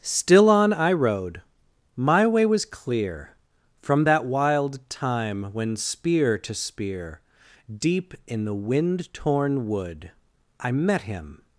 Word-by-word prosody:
Still 200 +4 +6
on 210 0 +6
I 170 -2 +2
rode. 100 - -2 0.6
My 155 - +4
way 225 -1 +4
was 215 -2 +2
clear 100 - -6 0.5
From 145 +2 +2
that 155 -3 +3
wild 140 0 -1
time 110 -6 -4
when, 110 0 -4
spear 140 +2 0
to 110 - -10
spear, 95 -6 -7 0.6
Deep 180 - -2
in 110 -3 -5
the 105 -1 -5
wind 150 - -2
torn 140 -5 -1
wood, 90 -7 -7 0.5
I 125 0 -4
met 180 +6 0
him! 80 -9 -12
130 Hz, 130 wpm, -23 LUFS, 105-165 Hz, 0.6 s, Still